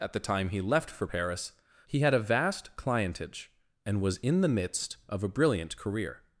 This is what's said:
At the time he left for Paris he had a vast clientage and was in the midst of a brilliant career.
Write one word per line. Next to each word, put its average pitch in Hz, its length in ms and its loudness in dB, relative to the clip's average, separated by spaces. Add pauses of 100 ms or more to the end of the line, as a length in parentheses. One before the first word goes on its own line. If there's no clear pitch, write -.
At - 120 -6
the 104 60 0
time 95 300 0
he 98 100 -2
left 123 300 0
for - 180 -4
Paris 87 480 -4 (320)
he - 140 -2
had 143 160 4
a 123 40 4
vast 123 580 0
clientage 104 720 -2 (360)
and 101 160 0
was 95 180 2
in 156 220 2
the 180 80 4
midst - 480 -2 (120)
of 98 140 -4
a 101 60 -2
brilliant 107 480 2
career. 98 460 -4 (180)